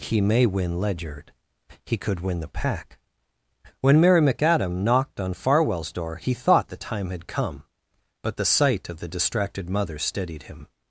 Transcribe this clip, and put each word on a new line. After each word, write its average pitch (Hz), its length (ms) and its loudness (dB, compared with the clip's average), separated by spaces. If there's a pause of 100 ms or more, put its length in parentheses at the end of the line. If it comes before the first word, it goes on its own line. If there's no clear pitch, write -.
He 113 180 0
may 110 280 4
win 90 320 -2
Ledyard; 82 520 -6 (540)
he - 100 -2
could 98 260 -4
win 90 180 -2
the 78 80 -6
pack! - 500 -4 (840)
When 143 200 6
Mary 175 180 6
McAdam 139 640 2
knocked 123 360 2
on 92 160 -2
Farwell's 123 560 0
door 82 240 -6
he 127 180 -2
thought 160 360 2
the 92 80 -12
time 98 340 -6
had 87 160 -10
come, 80 360 -6 (600)
but - 140 -4
the 101 80 -2
sight 131 440 0
of 85 100 -10
the 90 80 -8
distracted 90 600 -4
mother 92 300 -2
steadied 85 440 -6
him. 73 240 -14 (240)